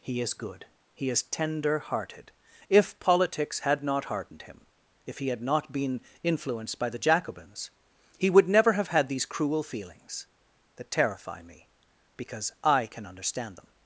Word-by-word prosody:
He 125 -1 -5
is 120 -3 -1
good, - - -11 0.3
he 135 - -4
is 125 - +3
tender 155 -1 -1
hearted. - - -7 0.4
If 205 0 +5
politics 180 -4 +2
had 145 0 +1
not 140 -1 -1
hardened - - -7
him, - - -20 0.4
if - - -10
he 135 - -4
had 120 -3 -3
not 150 +2 -1
been 135 -3 -3 0.2
influenced 130 -9 -3
by 120 - -1
the 120 - -8
Jacobins, 160 +7 0 0.5
he 190 0 +2
would 195 0 +8
never 220 +3 +7
have 205 -2 -1
had 145 -5 +2
these 135 -1 -1
cruel 155 0 -1
feelings, 105 - -10 0.5
that - - -13
terrify - - -1
me 85 0 -23 0.5
because 105 -1 -6
I 135 -6 +5
can 110 -1 -13
understand 95 +2 -5
them." - - -22
140 Hz, 165 wpm, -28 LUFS, 120-160 Hz, 0.5 s, would